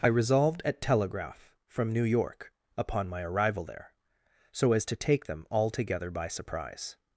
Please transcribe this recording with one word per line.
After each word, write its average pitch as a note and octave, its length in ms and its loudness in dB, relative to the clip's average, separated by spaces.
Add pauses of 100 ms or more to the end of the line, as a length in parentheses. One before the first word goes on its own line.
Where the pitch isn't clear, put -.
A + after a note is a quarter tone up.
I D#3 40 6
resolved C3 580 4
at - 180 -2
telegraph G2 720 0 (140)
from A2+ 240 -2
New A#2 140 2
York, - 480 0 (240)
upon G2+ 320 -4
my F2+ 120 -6
arrival G2 440 0
there, G1+ 280 -14 (580)
so B2 200 2
as A2 140 2
to - 100 -4
take - 300 0
them D#2+ 240 -8
altogether G#2+ 640 -2
by E2+ 160 -6
surprise. - 720 -10 (180)